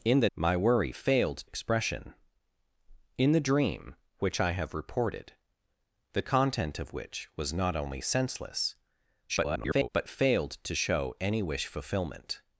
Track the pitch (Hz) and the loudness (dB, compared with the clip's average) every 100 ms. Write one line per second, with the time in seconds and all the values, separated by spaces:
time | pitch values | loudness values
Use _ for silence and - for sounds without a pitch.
0 | 113 135 110 - 85 90 104 120 73 - | 6 6 4 4 2 4 4 4 2 -2
1 | - 135 87 69 - - - 113 - - | 2 4 2 -2 -8 -8 0 0 0 -6
2 | - - _ _ _ _ _ _ - - | -8 -18 _ _ _ _ _ _ -20 -20
3 | _ - 135 160 143 143 123 60 - - | _ 0 4 4 4 2 2 -2 -12 -18
4 | _ _ 95 - 90 90 80 80 - - | _ _ -2 2 0 0 -4 -6 -4 -2
5 | 117 - - _ _ _ _ _ _ _ | -2 -4 -14 _ _ _ _ _ _ _
6 | _ 101 - 131 135 120 80 - - 71 | _ -4 0 2 2 0 -4 -4 -8 -8
7 | - - - - 71 85 92 78 71 67 | -8 -12 -12 -6 -4 0 0 0 -4 -6
8 | - 131 131 - - - - - _ _ | -2 0 0 -4 -8 -4 -4 -6 _ _
9 | _ _ _ - 78 78 - 139 123 - | _ _ _ -2 0 0 0 0 2 -2
10 | - - 135 107 71 - - 80 - 82 | -2 0 2 4 0 -6 -6 -4 0 0
11 | 65 - 98 110 90 69 - - - 98 | 0 -4 -2 0 -2 -4 -4 -8 -4 -2
12 | 85 - - - _ | -2 -8 -10 -12 _